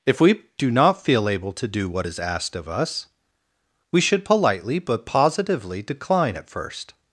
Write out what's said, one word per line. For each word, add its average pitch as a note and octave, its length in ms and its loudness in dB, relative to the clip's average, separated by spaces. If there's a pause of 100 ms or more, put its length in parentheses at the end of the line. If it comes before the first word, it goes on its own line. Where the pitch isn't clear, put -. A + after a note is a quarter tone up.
If C3+ 140 2
we G3 240 4 (140)
do C3 140 0
not B2 320 4
feel A2 260 2
able G2 240 -4
to - 140 -8
do G2+ 220 -2
what F2+ 180 -4
is E2+ 140 -8
asked E2+ 360 -6
of D#2+ 140 -8
us, A2+ 380 -4 (840)
we F3 100 4
should F#3+ 240 0
politely B2+ 540 2
but A#2+ 280 -4
positively C3+ 760 0
decline C#3 540 -2
at D#2 120 -14
first. - 440 -12 (200)